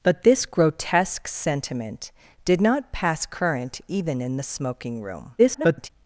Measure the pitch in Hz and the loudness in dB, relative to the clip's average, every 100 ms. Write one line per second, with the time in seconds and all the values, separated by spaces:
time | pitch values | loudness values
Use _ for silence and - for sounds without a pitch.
0 | 180 - 226 262 - - 160 - - 175 | 0 4 4 4 0 2 2 2 0 2
1 | 190 - - - 170 143 - 127 110 - | 0 -6 -12 -6 -2 -2 -4 -8 -8 -10
2 | - _ _ _ - 180 214 277 - - | -16 _ _ _ 0 4 4 2 -4 -4
3 | 175 160 - - 175 135 127 - - 196 | -2 -2 -6 -2 -2 -2 -6 -12 -6 -4
4 | 160 127 123 131 131 - 135 123 123 117 | -2 -2 -2 -4 -6 -6 -6 -6 -8 -8
5 | 101 85 90 123 254 - 294 - - _ | -8 -10 -12 4 4 6 2 0 -10 _